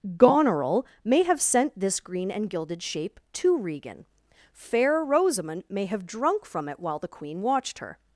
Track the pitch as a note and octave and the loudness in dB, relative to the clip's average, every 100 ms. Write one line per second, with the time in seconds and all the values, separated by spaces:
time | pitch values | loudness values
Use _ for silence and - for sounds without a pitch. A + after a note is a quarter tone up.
0 | G3+ E3+ B3 C#4+ C#4+ D#3 C3 G3 - _ | -10 6 6 8 4 2 0 -2 -2 _
1 | G#3+ C#4 F4+ D#4 - B3 C4+ F#3+ F#3+ - | 2 2 4 2 4 4 2 -2 -4 -4
2 | - F3+ F#3 G#3 G#3+ F3 D#3+ E3+ - D#3 | -6 -6 -4 -4 -6 -6 -6 -8 -8 -6
3 | D3+ - _ - F4+ E4+ F3+ D3 B2+ F#2+ | -6 -10 _ 0 2 2 -2 -8 -10 -16
4 | - _ _ _ _ - - A#3 C4 D#4 | -20 _ _ _ _ -20 -2 2 2 2
5 | D4+ D4 F#4 G#3+ D#3+ E3 - G3 G3 G#3 | 2 2 2 0 -6 -10 -8 -6 -4 -6
6 | F3+ A3 D4 G#4 - E3+ D3 C#3+ E3+ D3+ | -8 -4 -2 -2 -6 -8 -8 -8 -6 -6
7 | F3+ - D3 E3 A3 C4+ - - G#2 - | -8 -12 -12 -6 -2 -2 -4 -12 -14 -16
8 | _ | _